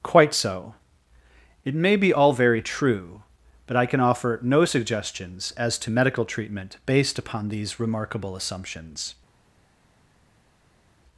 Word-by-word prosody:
Quite 155 -3 +7
so. 95 -9 -1 0.9
It 135 +2 -4
may 185 +6 +4
be 200 -3 +4
all 145 0 +6
very 120 -3 +4
true; 105 - -2 0.5
but 125 - -2
I 125 - +5
can 130 +3 0
offer 125 -2 +1
no 140 +7 +5
suggestions 105 - -3
as 120 -1 0
to 115 - -6
medical 125 0 +2
treatment 105 -4 -9
based 140 +1 +2
upon 105 -2 -7
these 105 0 -6
remarkable 110 -3 -5
assumptions. 80 -5 -8
115 Hz, 125 wpm, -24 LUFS, 105-135 Hz, 0.9 s, Quite